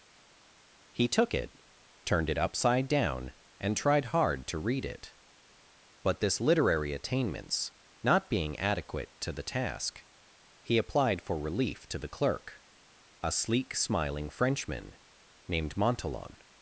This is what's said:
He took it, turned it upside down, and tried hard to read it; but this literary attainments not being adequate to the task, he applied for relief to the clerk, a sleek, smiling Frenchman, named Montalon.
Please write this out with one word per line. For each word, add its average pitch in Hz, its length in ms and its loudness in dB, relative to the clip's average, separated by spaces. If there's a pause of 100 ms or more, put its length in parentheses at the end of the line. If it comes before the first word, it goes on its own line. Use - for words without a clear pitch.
(920)
He 120 140 4
took - 260 2
it, - 300 -4 (420)
turned 80 240 4
it 73 80 2
upside 123 500 2
down, 69 460 0 (260)
and 104 160 0
tried 143 300 2
hard 95 420 0
to 80 120 -4
read 117 260 -2
it; - 300 -12 (880)
but 92 160 2
this 98 200 2
literary 104 540 4
attainments 87 760 -4 (320)
not 156 260 2
being 78 300 0
adequate 87 600 -4
to - 120 -6
the 71 100 -6
task, - 600 -6 (560)
he 117 160 2
applied 113 420 2
for 82 200 -4
relief 82 480 -2
to - 100 -8
the 71 120 -6
clerk, - 540 -2 (600)
a 82 80 0
sleek, - 440 -2
smiling 73 540 0
Frenchman, 120 680 -2 (520)
named 82 280 0
Montalon. 87 600 -2 (240)